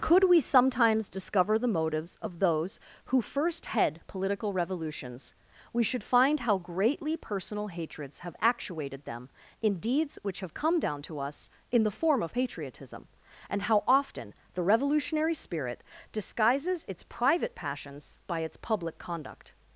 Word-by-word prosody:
Could 360 +4 +6
we 360 -2 +8
sometimes 240 -5 +4
discover 195 +3 +3
the 250 - 0
motives 160 -4 -1
of 170 - -6
those 170 +1 +1 0.3
who 260 0 +3
first 315 +8 -1
head - - +1
political 200 +2 -2
revolutions, 160 -8 -4 0.4
we 235 0 +3
should 250 +2 0
find 265 +5 +4
how 225 -5 +2
greatly 205 - 0
personal 210 - -4
hatreds 160 -6 -7
have 175 -2 -9
actuated 160 - -1
them 120 +2 -8 0.3
in 215 -3 +2
deeds 265 - 0
which 195 -2 -4
have 185 -5 -8
come 325 +3 +2
down 145 - -2
to 150 -1 -7
us 140 +1 -5 0.2
in 240 -2 +4
the 215 - +1
form 300 - +2
of 165 - -6
patriotism, 205 - -5 0.4
and 200 0 -2
how 215 -3 +3
often 270 +2 +2 0.2
the 180 - -2
revolutionary 295 - +2
spirit 140 - -4 0.3
disguises 265 - +1
its 190 -3 -7
private 335 - +1
passions 145 - -7
by 170 -3 -2
its 160 -1 -5
public 175 -8 -3
conduct. 170 -4 -9
210 Hz, 150 wpm, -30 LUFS, 170-260 Hz, 0.4 s, we